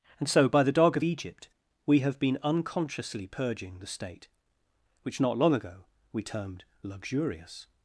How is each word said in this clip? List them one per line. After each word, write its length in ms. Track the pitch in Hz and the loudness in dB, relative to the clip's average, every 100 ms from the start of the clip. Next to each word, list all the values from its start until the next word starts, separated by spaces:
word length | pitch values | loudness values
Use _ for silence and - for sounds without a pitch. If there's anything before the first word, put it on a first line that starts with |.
| _ - | _ -8
And 100 | 143 | 2
so, 180 | 165 131 | 4 6
by 160 | 147 | 6
the 80 | 135 | 4
dog 260 | 147 170 160 | 6 4 4
of 80 | |
Egypt, 460 | 160 165 87 - - _ _ _ - | -2 -4 -10 -14 -20 _ _ _ 4
we 140 | 147 | 4
have 180 | 139 131 | 4 0
been 200 | 135 127 | 0 0
unconsciously 840 | 147 165 160 185 151 - - 110 95 | 0 0 -2 -4 -4 -6 -8 -10 -10
purging 520 | - 127 110 92 92 | -4 -4 -4 -8 -12
the 80 | 98 | -14
State, 420 | - 95 87 - _ _ _ _ _ _ _ | -10 -10 -12 -20 _ _ _ _ _ _ _
which 180 | 135 - | -12 -2
not 180 | 127 113 | -2 2
long 160 | 165 | 2
ago 320 | 131 92 92 - _ _ | 2 -2 -16 -20 _ _
we 100 | 117 | -8
termed 420 | 104 110 98 90 - _ | -6 -8 -8 -12 -18 _
luxurious. 840 | 101 95 - 131 156 80 87 - - _ | -12 -12 -6 -4 -4 -6 -14 -20 -20 _